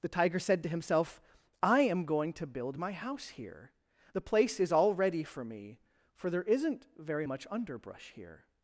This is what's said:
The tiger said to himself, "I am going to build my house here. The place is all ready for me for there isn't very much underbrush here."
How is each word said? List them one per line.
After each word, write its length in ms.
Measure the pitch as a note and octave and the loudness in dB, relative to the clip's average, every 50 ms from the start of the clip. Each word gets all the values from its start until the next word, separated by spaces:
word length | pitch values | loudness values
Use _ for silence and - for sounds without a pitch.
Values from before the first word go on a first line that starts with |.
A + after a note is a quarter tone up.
The 80 | - - | -6 -4
tiger 300 | - F3 F3 F3+ E3 F#3 | 0 2 2 2 2 0
said 240 | - - F#3+ F3 D#3+ | 2 2 2 2 2
to 60 | D#3+ | -4
himself, 520 | E3 E3+ - - F3 D#3 E3+ - - - _ _ _ _ _ _ _ _ - | -4 -4 -2 2 2 2 2 0 -6 -20 _ _ _ _ _ _ _ _ 4
"I 180 | F#3 A#3 C#4 | 4 6 6
am 240 | C#4+ A#3 F3 F3+ E3+ | 6 4 2 0 0
going 280 | D3 D#3 D3+ D3+ D#3 D#3 | 0 0 0 0 -2 -4
to 140 | - E3+ | -8 -10
build 300 | C#3 B2 C3 A#2+ C3 C3+ | -8 -6 -6 -6 -6 -4
my 160 | D3+ F3 G3 | -6 -6 -6
house 380 | G3 E3 G#3 B3 C#4+ C4 - - | -6 -8 -8 -8 -8 -10 -10 -14
here. 420 | - - A2+ F#2+ - D#2+ A2 - _ _ _ _ _ _ _ _ _ | -14 -14 -14 -14 -14 -16 -20 -20 _ _ _ _ _ _ _ _ _
The 80 | F#3 | -8
place 380 | - - A3+ G#3+ C4 A3+ - - | -4 2 4 4 4 4 4 0
is 120 | F#3 D#3+ | 2 4
all 220 | E3+ D#3 F3+ G#3+ G3+ | 6 6 6 6 4
ready 300 | F3 F#3+ F#3+ E3+ E3 D#3 | 4 2 2 2 -2 -6
for 200 | - - D3 B2 | -6 -8 -10 -10
me 360 | A2+ A2+ G#2 G2+ G#2 A2+ _ _ _ _ _ _ _ _ | -10 -10 -12 -12 -14 -16 _ _ _ _ _ _ _ _
for 160 | _ - F3+ | _ -4 -2
there 140 | E3+ F3+ F3+ | -2 -2 2
isn't 440 | - A3+ C4+ D4+ D#4+ C4 - - _ _ | 2 2 2 2 -2 -4 -4 -10 _ _
very 300 | - D#3 D#3 D3+ D3+ D#3 | -16 -8 -4 -4 -4 -2
much 220 | C#3 C3 C3+ - - | -4 -6 -6 -8 -8
underbrush 600 | G3 A3+ A#3 F3 C3 A2 - G2+ - - - - | -6 -6 -6 -6 -10 -12 -12 -14 -16 -14 -18 -18
here." 340 | - A#2 F2+ E2+ D#2+ - _ _ _ _ | -16 -16 -16 -16 -18 -20 _ _ _ _